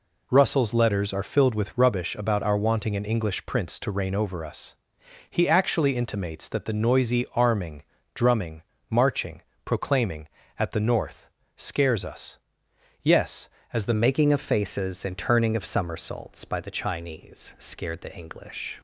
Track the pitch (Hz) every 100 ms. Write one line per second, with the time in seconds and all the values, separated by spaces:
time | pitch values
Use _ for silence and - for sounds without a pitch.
0 | _ _ _ 131 135 139 110 117 113 101
1 | 101 98 - - 131 107 101 - 127 101
2 | 87 - 107 104 104 104 107 110 110 101
3 | 101 113 107 - - 123 87 - - 98
4 | 95 98 104 90 78 - - _ _ _
5 | - - _ - 156 170 - - 143 123
6 | 120 104 87 80 - 107 - 107 113 131
7 | 117 120 120 - 123 107 85 73 - _
8 | _ - 120 117 85 80 _ _ _ 113
9 | 135 - 90 80 _ _ - 113 - 135
10 | 107 78 76 _ _ - 110 107 110 117
11 | 80 - - _ _ - - - 135 110
12 | 82 - - - _ _ _ _ _ _
13 | - 165 - - - _ _ 117 104 110
14 | 117 135 147 143 - 110 101 - 95 90
15 | 95 90 - 120 113 110 - 107 87 82
16 | - 90 82 - - 90 92 - 104 85
17 | 85 80 104 - - - - - 85 82
18 | 85 - 82 - - - - -